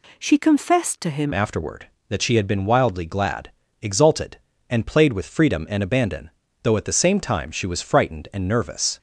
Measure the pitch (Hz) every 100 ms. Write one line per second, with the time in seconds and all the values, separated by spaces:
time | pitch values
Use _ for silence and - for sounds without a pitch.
0 | - - - 294 320 294 - 349 - -
1 | 175 143 147 101 - 95 76 - - _
2 | _ 101 - 113 98 101 98 123 127 92
3 | 82 98 95 57 - _ _ _ 107 98
4 | 156 151 - - _ _ _ 120 - 156
5 | 156 95 - - 156 80 80 101 95 127
6 | 113 - 80 _ _ _ - 107 - -
7 | 175 202 - 98 67 - 95 87 - 147
8 | 90 78 - 101 92 117 - - - -